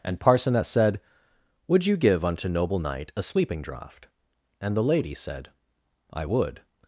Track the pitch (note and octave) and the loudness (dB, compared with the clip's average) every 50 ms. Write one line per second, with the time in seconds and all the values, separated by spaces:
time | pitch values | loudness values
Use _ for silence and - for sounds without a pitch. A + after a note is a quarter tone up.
0 | - F#2 F#2 - - C3 B2+ B2 - C3 B2 A#2 F#2 - - A#2+ A2 G#2+ G2 F#2 | -6 -8 -8 2 6 6 6 6 4 2 2 0 0 0 2 4 4 4 2 -2
1 | _ _ _ _ _ _ _ _ _ _ _ _ _ - E3+ F#3+ F3 G3 G#3 F3 | _ _ _ _ _ _ _ _ _ _ _ _ _ 0 0 2 2 2 0 4
2 | D3+ G#2+ F#2+ E2 E2 F2 E2+ - - F#2 E2+ E2+ F2+ E2+ G2 F#2 - - C2+ C2+ | 4 4 4 4 0 -2 -2 -2 -4 -2 0 0 0 0 -2 -2 -2 -4 -6 -6
3 | D2+ - _ G#2 - - - F#3+ F3+ - E2+ D#2 C#2 D2 C#2 A#1 A1 - - - | -10 -8 _ -8 -8 -2 -2 -2 -2 -2 -4 -8 -8 -10 -12 -12 -14 -18 -20 -20
4 | - _ _ _ _ _ _ _ _ _ _ _ G2+ G#2 G#2 A2 A2+ C3+ E3 E3 | -20 _ _ _ _ _ _ _ _ _ _ _ -4 -2 0 0 2 2 0 0
5 | G#2+ D2+ C#2 - - D2 C#2+ C2+ C2 - _ _ _ _ _ _ _ _ _ _ | -2 -4 -8 -10 -10 -10 -10 -10 -12 -16 _ _ _ _ _ _ _ _ _ _
6 | _ _ - D#2 D#2+ D2 G#2+ B2+ F2 C#2+ - - _ _ _ _ _ | _ _ -8 -8 -4 -2 -2 -2 -2 -4 -6 -14 _ _ _ _ _